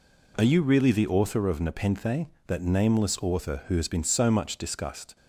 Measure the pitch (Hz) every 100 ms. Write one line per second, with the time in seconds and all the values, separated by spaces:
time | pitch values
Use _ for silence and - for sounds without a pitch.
0 | _ _ _ - 113 170 139 135 131 104
1 | 107 92 104 117 101 78 82 - 101 98
2 | 113 135 170 _ - 87 90 95 110 110
3 | 101 - 95 87 82 71 - 87 80 87
4 | 76 - 117 110 - - - - 71 -
5 | - -